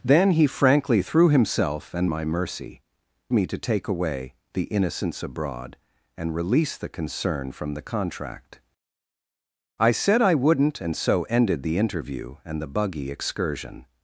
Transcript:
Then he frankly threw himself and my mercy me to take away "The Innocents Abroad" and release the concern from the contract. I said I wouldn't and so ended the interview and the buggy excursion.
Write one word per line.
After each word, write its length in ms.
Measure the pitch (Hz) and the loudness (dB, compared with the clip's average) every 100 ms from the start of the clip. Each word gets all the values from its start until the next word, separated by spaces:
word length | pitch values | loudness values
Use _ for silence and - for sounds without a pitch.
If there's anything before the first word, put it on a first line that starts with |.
Then 280 | 123 156 196 | 4 4 6
he 160 | 160 147 | 4 2
frankly 540 | - 135 143 - 113 | 4 4 4 2 0
threw 280 | - 156 170 | 2 4 6
himself 640 | 143 110 - 82 76 - | 6 2 0 0 -2 -6
and 160 | 87 90 | -2 -2
my 160 | 78 | 0
mercy 580 | 78 85 90 - 62 - _ _ _ _ _ | -2 -2 -4 -6 -12 -14 _ _ _ _ _
me 140 | 120 90 | 0 0
to 100 | 82 | -2
take 320 | - 104 - | -2 -2 -2
away 460 | 87 85 67 65 _ _ | -2 -2 -4 -8 _ _
"The 120 | 95 | -6
Innocents 580 | 85 104 92 - 92 - | -2 0 0 -2 -4 -4
Abroad" 540 | 78 67 73 62 64 - _ _ _ - | -8 -4 -4 -6 -12 -16 _ _ _ -6
and 180 | 82 | -4
release 420 | 80 87 131 156 - | -2 0 0 0 -6
the 120 | - | -10
concern 640 | - 78 - 92 76 67 | -6 -6 -2 -2 -2 -6
from 220 | - 76 | -6 -6
the 60 | 71 | -6
contract. 800 | - 113 92 - 67 55 _ - _ _ _ _ _ _ _ _ _ _ _ _ | -6 -4 -4 -6 -10 -10 _ -20 _ _ _ _ _ _ _ _ _ _ _ _
I 120 | 113 | 2
said 300 | 113 - 226 | 4 2 4
I 140 | 214 | 4
wouldn't 460 | 156 139 143 147 - | 4 4 4 2 0
and 140 | 85 | -4
so 280 | 78 - 95 | -2 2 2
ended 400 | 82 117 110 78 | 2 2 2 2
the 160 | 73 85 | 0 0
interview 580 | 107 85 64 65 57 69 | 0 -2 -4 -8 -8 -12
and 160 | 82 78 | -6 -6
the 60 | 73 | -4
buggy 440 | 76 104 80 67 | -2 -2 -4 -6
excursion. 760 | 69 - - 85 71 62 55 - _ | -6 -8 -4 -4 -4 -8 -14 -18 _